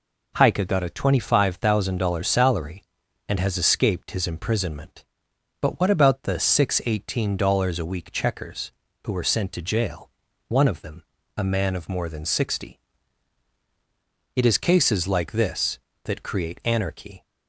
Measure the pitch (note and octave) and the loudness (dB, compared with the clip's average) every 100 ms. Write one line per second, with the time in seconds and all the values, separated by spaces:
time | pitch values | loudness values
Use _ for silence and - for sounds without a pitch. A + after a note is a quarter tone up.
0 | _ _ _ - C3 G#2 F#2+ F#2+ F2 - | _ _ _ 4 4 4 -2 -2 -2 -2
1 | C3+ C3+ - A2 G2 F#2 G#2+ G#2+ F#2+ F#2 | 2 2 2 2 2 2 2 2 0 0
2 | F2+ E2+ F2 - B2+ G2+ D2+ F2+ _ _ | -2 -2 -2 2 2 2 -4 -12 _ _
3 | _ _ - G2+ F#2+ F2+ E2 - B2 F2+ | _ _ -4 0 0 0 0 2 2 0
4 | - G2 F2 E2 - A2 F2+ D2+ D2+ - | -4 -6 -4 -4 -2 -2 -2 -6 -12 -20
5 | _ _ _ _ _ _ C#3+ - F#3+ F3+ | _ _ _ _ _ _ -4 0 0 4
6 | C#3 C3 - F2 - - C#3 - - G#2+ | 4 4 -2 -2 0 2 2 0 -2 -2
7 | - A#2+ G#2 F#2+ G2 G2 F#2 E2+ E2 F#2 | -2 -2 0 2 2 2 0 -2 -4 -6
8 | - - B2 - - - - _ _ _ | -6 -4 -4 -4 -12 -10 -14 _ _ _
9 | - F#2 D#2+ A2+ G2 - E2 A2 G#2 D2 | -4 -2 0 -2 -2 -4 -2 0 -2 -6
10 | - _ _ _ _ B2 C#3+ E2+ F2 D#2+ | -18 _ _ _ _ 2 2 0 -10 -16
11 | _ _ _ - F#2+ G2 G2 F#2 E2+ F#2 | _ _ _ -4 0 2 0 -2 -4 -4
12 | E2+ D#2 D#2 - C#3 - - - _ _ | -4 -6 -4 -2 -2 -4 -8 -14 _ _
13 | _ _ _ _ _ _ _ _ _ _ | _ _ _ _ _ _ _ _ _ _
14 | _ _ _ - A#2+ - - F3+ - G2+ | _ _ _ 2 2 2 4 4 4 0
15 | E2+ F#2 E2+ A2 G2 E2 - - _ _ | 0 0 0 0 0 0 -6 -6 _ _
16 | - G2+ - G2 E2 E2+ A#2 A2+ F2 - | -6 -6 -4 -4 -4 -4 -2 0 -2 -8
17 | - - _ _ | -18 -18 _ _